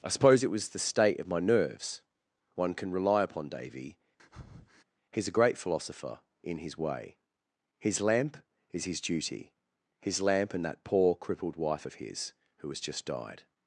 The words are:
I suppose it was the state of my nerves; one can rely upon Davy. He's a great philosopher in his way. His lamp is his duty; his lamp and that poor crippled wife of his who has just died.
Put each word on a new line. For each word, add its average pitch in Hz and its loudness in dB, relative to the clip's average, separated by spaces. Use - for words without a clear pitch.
I 85 -4
suppose 131 8
it 104 0
was 107 -4
the 92 -10
state - 4
of 80 -8
my 87 0
nerves; 90 2
one 90 0
can 95 -6
rely 98 4
upon 82 -4
Davy. 65 -12
He's 101 -4
a 98 0
great 110 4
philosopher - -6
in 82 -6
his 78 -10
way. 73 -6
His 104 -2
lamp 120 2
is 85 -6
his 87 -4
duty; 71 -4
his 95 -4
lamp 98 2
and 85 -2
that - -8
poor 92 4
crippled 87 -6
wife 76 -2
of 67 -12
his - -10
who 78 -10
has 69 -8
just - -8
died. 60 -8